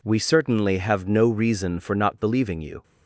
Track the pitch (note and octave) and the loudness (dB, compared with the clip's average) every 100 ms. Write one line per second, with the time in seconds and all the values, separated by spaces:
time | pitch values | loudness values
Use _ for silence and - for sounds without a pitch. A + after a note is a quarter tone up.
0 | G#2+ A2 - D#3+ D3 A2 G2+ F#2+ F#2+ G#2 | 0 -2 2 0 2 0 2 0 0 -2
1 | F#2 G#2+ A#2 G#2+ A2+ G#2 F#2 F2 - G2+ | 2 2 4 2 0 0 -2 -6 -4 0
2 | G#2 - G#2+ B2+ A2 E2 D2+ C#2+ _ _ | 0 0 -2 0 -2 -6 -8 -14 _ _